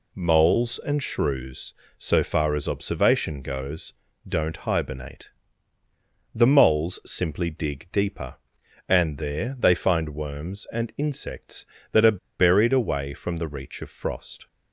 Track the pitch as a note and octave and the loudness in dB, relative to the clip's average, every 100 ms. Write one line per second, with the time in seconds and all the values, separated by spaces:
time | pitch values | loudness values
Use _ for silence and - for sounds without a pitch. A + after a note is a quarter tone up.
0 | _ - E2+ D#2+ E2 G#2+ A#2+ - - C#3+ | _ -4 2 6 6 4 0 -6 -2 -2
1 | - - D2+ C2+ C2 B1+ - _ _ _ | -2 -2 -2 -2 -8 -12 -14 _ _ _
2 | - E2+ D#2 E2 D2+ D2+ D2+ C#2 - E2 | 0 2 2 0 0 0 -2 -6 -6 2
3 | G#2 C3 - C#2+ C2 C2+ C2+ E2 - _ | 2 2 -2 -6 -6 -6 -6 -8 -12 _
4 | _ _ G2 F2 D#2 - - F#2+ C#2+ C2 | _ _ -4 -2 -2 -4 -2 -2 -2 -8
5 | C2 - - _ _ _ _ _ _ _ | -10 -14 -20 _ _ _ _ _ _ _
6 | _ _ _ A2 A#2+ C#3+ G2+ D2+ E2 - | _ _ _ 2 4 6 6 4 -2 -6
7 | - - E2+ D2+ F2 D#2 D2+ C#2 - G2+ | -6 -2 -2 0 -4 -2 -4 -4 -2 0
8 | G2+ - C2 - _ _ _ _ - F#2 | 0 -4 -10 -10 _ _ _ _ 2 2
9 | E2 C#2+ D2 D2 A2+ C3 F2+ F2 F#2+ E2+ | 2 -2 -4 -2 -4 2 4 4 2 2
10 | D#2 D2 D2 C#2+ E2 G2+ - A#2 A2+ - | 0 -4 -6 -4 -6 -8 -6 -4 -4 -2
11 | D3+ C#3 - C2 - - - - _ A2 | -4 -2 -6 -8 -10 -14 -14 -20 _ 4
12 | A2 G2+ _ - F2+ F#2+ A#2 C3 F#2+ D2 | 4 2 _ 2 4 6 4 2 0 -2
13 | C#2+ D2 - E2+ D#2+ C#2+ C2+ - D2+ - | -4 -6 -4 -4 -4 -6 -10 -10 -12 -6
14 | D#2+ B1+ - - - _ _ | -6 -6 -10 -16 -18 _ _